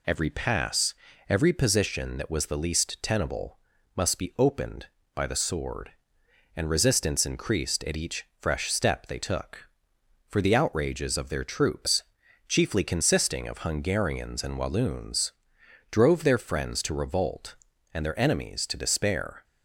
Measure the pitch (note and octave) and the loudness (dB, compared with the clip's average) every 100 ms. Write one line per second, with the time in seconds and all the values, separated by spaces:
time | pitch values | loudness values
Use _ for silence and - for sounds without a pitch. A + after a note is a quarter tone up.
0 | - E2+ D#2 - - G2+ A#1 - - - | -2 0 0 0 0 0 0 0 -2 -4
1 | - - - G2 D#3+ E3+ A#2 G2+ F#2+ - | -20 -20 0 4 4 4 4 4 2 -2
2 | C2 C2 - D#2 - D2 E2+ E2 - - | -6 -6 -2 -2 -2 -2 0 0 0 -6
3 | - A2 D2+ A#1 G1+ _ _ _ _ - | -2 0 0 -4 -8 _ _ _ _ -2
4 | F#2 - F#2+ - C#3 - A#1 G#1+ - _ | 0 0 -6 2 2 2 -6 -8 -14 _
5 | _ - C2+ - - E2+ B1+ G#1 - _ | _ -4 -2 -2 -2 -2 -4 -8 -14 _
6 | _ _ _ _ _ - D#2 D#2+ C3 B2 | _ _ _ _ _ -6 0 4 4 4
7 | E2 C#2+ C2+ C2 - G2+ C2 - D2 D2+ | 0 0 -2 -4 -2 -2 0 -4 -4 -6
8 | D#2+ - - _ D#2 C#2 - - - C2+ | -6 -8 -12 _ -2 -2 -2 0 0 0
9 | - B1+ - F2+ - - - _ _ _ | -6 -10 -4 -4 -4 -18 -20 _ _ _
10 | _ _ _ G#2+ F#2+ A2+ D#3+ D#2+ C#2 B1+ | _ _ _ 0 4 4 4 0 -2 -2
11 | C#2+ - C2 C#2+ B1+ - C3+ - - - | -4 -4 -2 -4 -6 2 2 2 0 -2
12 | - _ _ _ _ - E3+ G#2 E2+ E2 | -2 _ _ _ _ 2 4 2 0 0
13 | - F#3+ - C2+ A#1+ A1+ E2 D2+ C#2+ G2+ | 2 2 2 -2 -6 -6 -4 -2 0 0
14 | F2+ C2 A#1 A#1+ C#2 C2+ C2 F2 B2 B1+ | 0 -2 -6 -6 -6 -4 -2 0 0 -2
15 | A1+ - - _ _ _ - - _ G#2+ | -6 -4 -4 _ _ _ -20 -20 _ 6
16 | C3 E3+ D3 B2 - D#2 B1 A#1 - D2 | 6 6 4 2 0 -4 -2 -4 -4 -2
17 | C#2 F#2 D#2+ - - - _ _ _ E2 | -2 0 -2 -4 -16 -20 _ _ _ -4
18 | D#2 F2+ C3+ F2 A1 G#1 - - - - | -4 0 0 0 -4 -8 -6 -4 -2 0
19 | G#2 D#2+ G1+ - _ _ | 0 -2 -6 -12 _ _